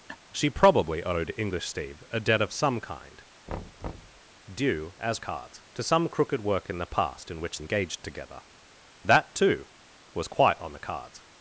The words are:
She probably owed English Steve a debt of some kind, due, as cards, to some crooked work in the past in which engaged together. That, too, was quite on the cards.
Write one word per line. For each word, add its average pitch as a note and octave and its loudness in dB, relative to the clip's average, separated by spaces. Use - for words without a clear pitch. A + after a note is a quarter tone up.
She - 0
probably G2 6
owed E2+ 0
English G2 -2
Steve D2 -8
a A#2 -4
debt A2 4
of G#2 0
some C3 0
kind, - -14
due, F2+ 0
as A2+ -2
cards, C2+ -10
to A#2 -6
some E3 2
crooked C#3 0
work G2+ 0
in F2+ -4
the F2 -4
past - -2
in E2 -8
which - -6
engaged F2 -2
together. C#2+ -12
That, B2+ 4
too, G#2 2
was - -2
quite B2 4
on D#2+ -10
the C#2+ -14
cards. C#2+ -10